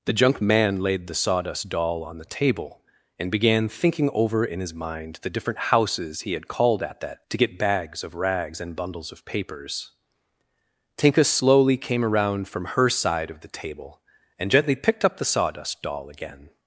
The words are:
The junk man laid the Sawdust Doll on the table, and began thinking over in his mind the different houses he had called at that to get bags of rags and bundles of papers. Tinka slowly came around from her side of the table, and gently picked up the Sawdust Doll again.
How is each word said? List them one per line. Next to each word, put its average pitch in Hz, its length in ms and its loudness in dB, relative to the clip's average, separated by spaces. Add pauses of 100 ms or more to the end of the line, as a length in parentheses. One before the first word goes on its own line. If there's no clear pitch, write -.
The - 80 0
junk 123 280 4
man 104 380 4
laid 95 260 0
the 85 80 -10
Sawdust 90 560 -2
Doll 85 340 -2
on 82 140 -10
the 80 80 -12
table, - 560 -2 (380)
and 90 120 -2
began 110 380 2
thinking 147 440 0
over 110 300 2
in 92 160 -4
his 90 140 -6
mind 80 480 -8
the 92 80 -4
different 107 300 -4
houses 95 640 0
he 98 120 -4
had 80 140 -6
called 120 340 2
at 73 200 -6
that - 260 -8
to - 80 -4
get 101 220 0
bags 92 480 -2
of 82 100 -12
rags 87 460 -2
and 85 140 -8
bundles 85 360 -8
of - 140 -20
papers. - 680 -8 (1040)
Tinka 147 300 6
slowly 135 500 6
came 120 300 -2
around 104 420 0
from 92 160 -6
her 127 260 2
side 82 400 0
of 78 120 -14
the - 80 -18
table, 71 500 -12 (400)
and 98 100 -2
gently 143 260 4
picked - 280 0
up 180 140 0
the 135 80 -4
Sawdust - 560 -2
Doll 71 280 -6
again. 76 420 -14 (160)